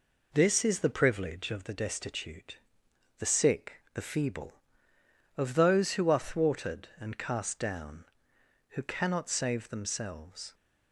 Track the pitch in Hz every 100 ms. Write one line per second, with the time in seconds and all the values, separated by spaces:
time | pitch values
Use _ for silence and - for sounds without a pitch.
0 | _ _ _ 147 185 - 226 185 143 -
1 | 135 101 87 90 - 104 - 98 104 -
2 | - - 82 78 - - _ _ _ _
3 | _ _ - - 151 104 - - _ -
4 | - 156 139 92 - _ _ _ _ _
5 | _ _ _ - 131 131 170 190 190 -
6 | 170 143 - 165 160 135 95 82 - -
7 | 107 104 - 120 - - 110 90 76 78
8 | - _ _ _ _ _ _ - - -
9 | 180 180 - - 127 120 - 110 101 -
10 | 107 80 80 - - _ _ _ _